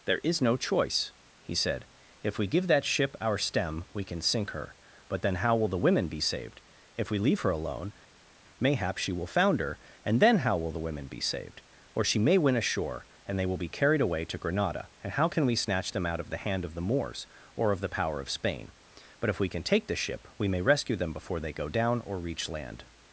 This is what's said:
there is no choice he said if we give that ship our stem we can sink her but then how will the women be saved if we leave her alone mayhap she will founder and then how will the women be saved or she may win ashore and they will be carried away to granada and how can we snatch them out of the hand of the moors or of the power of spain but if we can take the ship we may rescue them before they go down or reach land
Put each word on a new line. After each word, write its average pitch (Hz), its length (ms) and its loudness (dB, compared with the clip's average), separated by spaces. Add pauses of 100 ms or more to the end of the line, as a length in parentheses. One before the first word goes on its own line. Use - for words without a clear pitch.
there 95 180 2
is 165 180 0
no 123 160 4
choice - 560 0 (300)
he - 100 -6
said 80 320 0 (380)
if 107 160 -2
we 104 80 2
give 170 200 2
that 151 160 4
ship - 380 0
our 110 160 0
stem 85 560 -2
we 101 100 -4
can 87 160 -6
sink 104 320 0
her - 260 -10 (340)
but 95 120 -2
then 95 140 2
how 117 220 2
will 110 100 2
the 92 100 0
women 120 300 4
be 78 140 -6
saved - 400 -6 (340)
if 110 160 -2
we 104 80 2
leave 143 220 2
her 107 80 2
alone 78 440 -2 (640)
mayhap 110 400 0
she - 140 -4
will 87 160 -2
founder 139 520 2 (260)
and 110 160 4
then 220 180 6
how 113 180 2
will 82 140 -2
the 80 80 -6
women 76 280 -4
be 60 120 -12
saved - 420 -8 (320)
or 110 120 0
she - 140 2
may 143 180 6
win 143 180 4
ashore 80 500 -2 (220)
and 98 100 -2
they 92 80 2
will 92 120 0
be 85 120 -4
carried 147 320 2
away 85 240 0
to - 120 -8
granada 90 500 -2 (160)
and 98 100 -6
how 151 140 2
can 165 180 2
we 120 120 2
snatch 95 340 -2
them 95 140 0
out 82 160 -2
of 78 80 -8
the - 160 -6
hand 95 180 0
of 82 100 -6
the 85 80 -6
moors 87 460 -2 (300)
or 107 160 4
of 95 80 0
the 98 80 -2
power 80 320 -2
of 67 80 -8
spain 69 420 -4 (480)
but 107 100 0
if 101 120 -2
we 95 80 2
can 85 140 -4
take - 260 2
the 87 60 0
ship - 320 -6 (100)
we 104 100 0
may 92 140 2
rescue 131 340 4
them 87 160 0
before 82 300 -4
they 76 120 -4
go 76 140 -4
down 117 340 2
or 95 160 -6
reach 85 300 -6
land 67 380 -8 (280)